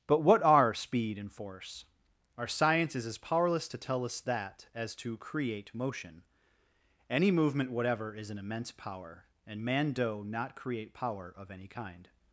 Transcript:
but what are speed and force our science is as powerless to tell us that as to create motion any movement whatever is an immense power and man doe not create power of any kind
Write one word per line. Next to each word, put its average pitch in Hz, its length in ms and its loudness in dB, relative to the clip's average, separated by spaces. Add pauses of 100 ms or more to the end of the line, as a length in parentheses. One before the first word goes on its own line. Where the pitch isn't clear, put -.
but 151 140 6
what 196 220 8
are 147 300 8
speed 110 440 -2
and 101 140 -10
force - 540 -12 (520)
our 120 100 -4
science 160 480 4
is 120 100 -2
as 113 140 -6
powerless 170 500 2
to - 80 -10
tell 127 280 -2
us - 160 -6
that 107 540 -4
as 113 220 -6
to 113 200 -6
create 113 580 -6
motion 113 480 -6 (880)
any 170 200 4
movement 143 400 4
whatever 113 440 0
is 107 160 -8
an 101 80 -6
immense 110 320 -6
power 90 540 -12 (220)
and 107 180 -8
man 139 280 0
doe 117 300 -2
not 113 320 -6
create 113 380 -6
power 98 440 -6
of 98 140 -14
any 95 160 -12
kind 92 420 -12 (240)